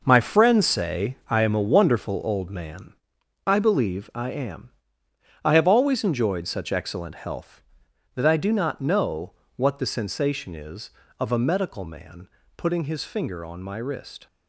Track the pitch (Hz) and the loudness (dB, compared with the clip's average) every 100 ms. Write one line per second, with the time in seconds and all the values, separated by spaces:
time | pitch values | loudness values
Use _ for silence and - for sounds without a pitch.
0 | 139 123 - 208 240 226 - - 85 85 | 6 4 6 6 6 6 4 0 -2 -2
1 | 107 131 - 113 110 107 104 160 185 117 | -2 -4 -2 0 2 2 4 4 6 2
2 | - 98 104 101 90 95 80 78 - _ | 0 -4 -2 -2 -4 -8 -8 -12 -16 _
3 | _ _ _ _ - 202 214 180 107 90 | _ _ _ _ -2 2 2 2 0 -2
4 | - 120 123 123 120 78 123 _ _ _ | -8 -8 -8 -6 -8 -10 -16 _ _ _
5 | _ _ _ _ 151 160 160 226 277 262 | _ _ _ _ 4 4 6 4 4 2
6 | 208 123 110 90 82 98 90 92 - 92 | 0 2 0 0 -4 -8 -2 -4 -2 -8
7 | 85 78 - 71 - - _ _ _ _ | -8 -10 -8 -8 -10 -20 _ _ _ _
8 | _ - 143 160 196 220 165 - 135 202 | _ 0 2 2 0 0 -2 -2 0 0
9 | 110 78 90 _ _ - 131 139 123 - | 0 -4 -8 _ _ 0 0 0 -6 -4
10 | 101 - 143 135 - 80 76 95 - _ | -6 -2 -2 -2 -8 -10 -10 -12 -14 _
11 | _ _ 113 117 127 190 185 104 85 80 | _ _ -2 0 0 0 -2 -6 -10 -12
12 | 82 90 90 _ _ - 170 170 147 156 | -16 -18 -18 _ _ -6 -2 -2 -4 -6
13 | - 220 135 87 85 87 95 101 127 123 | -6 -6 -6 -6 -8 -10 -8 -8 -8 -8
14 | - - - _ | -12 -20 -20 _